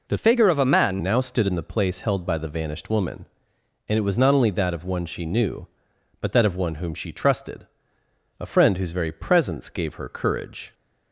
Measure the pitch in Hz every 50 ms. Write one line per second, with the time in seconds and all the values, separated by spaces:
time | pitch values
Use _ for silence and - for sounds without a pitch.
0 | _ _ 107 - - 226 254 226 226 190 156 139 135 127 160 185 147 101 95 95
1 | 85 92 107 123 131 - - 123 101 98 92 85 80 - - 117 101 92 87 -
2 | - 110 101 92 87 95 85 80 76 76 76 82 80 76 76 - - - 110 107
3 | 98 71 50 - 90 _ _ _ _ _ _ _ _ _ _ _ _ - 107 113
4 | 104 101 95 107 131 135 143 139 123 110 90 104 92 90 85 80 85 92 92 90
5 | 87 82 - - 85 80 90 117 113 80 57 50 87 _ _ _ _ _ _ _
6 | _ _ _ _ - 98 - 127 107 101 87 92 92 82 80 76 87 85 78 -
7 | - 85 76 - - 143 127 - - - - - - _ _ _ _ _ _ _
8 | _ _ _ _ _ _ _ _ 82 - - 185 160 117 95 92 95 82 85 90
9 | 82 80 80 _ - - 180 175 139 104 82 64 - - _ - 85 78 - -
10 | 67 64 - - - 107 71 57 50 - - - - - _ _ _ _ _ _
11 | _ _